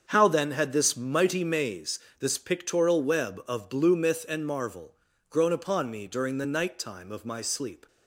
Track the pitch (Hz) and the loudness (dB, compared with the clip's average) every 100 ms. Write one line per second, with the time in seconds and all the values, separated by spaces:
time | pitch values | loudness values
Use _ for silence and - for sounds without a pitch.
0 | - 214 208 156 147 139 147 143 139 - | 2 6 6 6 0 0 0 2 2 0
1 | 127 151 185 180 170 160 135 90 - - | -2 2 2 0 -2 0 -2 -4 -8 -10
2 | - _ 135 - - - - 175 170 170 | -12 _ -4 -4 -4 -4 -2 2 4 4
3 | 135 160 113 92 - 123 98 131 165 175 | 2 0 0 -6 -6 -6 -4 2 4 6
4 | 165 160 - 156 151 143 120 95 78 _ | 2 0 -4 -6 -4 -4 -4 -8 -16 _
5 | _ _ _ 156 165 170 - 190 127 110 | _ _ _ 2 2 0 0 -2 -2 -6
6 | 101 127 131 135 139 151 180 - 120 92 | -6 -4 -2 -2 -2 -2 -2 -6 -12 -12
7 | 92 104 107 117 107 - 127 85 - _ | -12 -10 -8 -8 -6 -4 -6 -10 -20 _